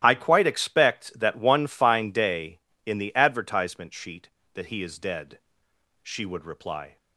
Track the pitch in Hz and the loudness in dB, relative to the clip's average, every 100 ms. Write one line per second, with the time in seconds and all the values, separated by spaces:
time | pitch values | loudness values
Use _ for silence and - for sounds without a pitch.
0 | 120 123 - 175 170 - - 165 135 - | 4 4 4 4 4 0 -2 4 4 2
1 | - - 107 120 117 143 147 - 123 113 | -18 -2 -2 2 2 2 0 2 2 4
2 | 107 104 104 87 80 85 _ _ - 104 | 0 0 0 -2 -8 -16 _ _ -6 -6
3 | 101 127 143 120 101 101 90 - 82 - | -2 2 2 2 -4 -2 -2 -8 -16 -14
4 | - 85 _ _ _ - 87 110 87 80 | -16 -16 _ _ _ -14 -10 -8 -8 -8
5 | 98 85 73 - _ _ _ _ _ _ | -8 -8 -10 -20 _ _ _ _ _ _
6 | - - 101 87 78 76 - 76 71 _ | -14 -10 -8 -8 -10 -12 -10 -10 -12 _
7 | _ | _